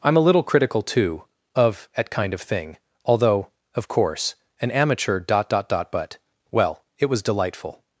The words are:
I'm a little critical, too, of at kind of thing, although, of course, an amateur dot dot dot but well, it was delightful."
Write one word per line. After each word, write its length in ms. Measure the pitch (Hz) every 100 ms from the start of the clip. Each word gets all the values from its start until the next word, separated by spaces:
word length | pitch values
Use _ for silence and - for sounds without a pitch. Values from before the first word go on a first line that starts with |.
I'm 140 | 143 160
a 80 |
little 160 | 165 180
critical, 400 | - 143 131 110
too, 420 | - - 92 80 - _ _
of 340 | 135 117 104 -
at 140 | - -
kind 240 | - 101
of 80 | 92
thing, 360 | - 98 78 - _ _
although, 440 | - 117 117 101 95 _ _
of 120 | - -
course, 460 | - 90 78 - - _ _
an 120 | 123
amateur 480 | 123 147 127 - 95
dot 280 | 90 104 107
dot 220 | 104 -
dot 220 | 92 87
but 260 | 87 80 - _ _ _
well, 300 | 107 90 78 _ _
it 120 | 143
was 120 | 120
delightful." 640 | 110 104 92 - - - _ _